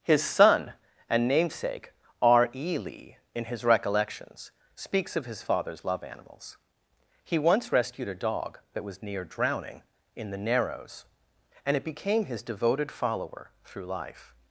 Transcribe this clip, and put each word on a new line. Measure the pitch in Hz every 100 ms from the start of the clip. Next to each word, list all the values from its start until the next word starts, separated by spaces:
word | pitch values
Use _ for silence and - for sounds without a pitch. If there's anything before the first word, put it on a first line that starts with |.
His | - 151
son | - - 208 110 78 - _ _ _
and | 117 120
namesake, | 143 170 - - - - _ _ _
R. | 120 120 120
E. | 127 165 156
Lee, | 90 - - - _
in | 120
his | 113 117
"Recollections," | 117 110 107 104 107 - - - - _ _
speaks | - - 196 185
of | 165
his | 123 107
father's | - 90 85 82
love | 95 92
animals. | 67 - - - - - _ _ _ _ _ _
He | - 165
once | 151 214 -
rescued | 131 113 - 107
a |
dog | 92 110 104 - - _
that | -
was | 98 92
near | 104 98
drowning | 87 - 127 127 - - _ _ _
in | - 107
the | 98
"Narrows," | 107 123 98 65 - - - _ _ _ _ _
and | 139 143
it |
became | 160 151 196 226
his | 156 117
devoted | - 104 120 135 113
follower | - 120 107 85 - - _
through | - 104
life. | 90 92 78 - - _ _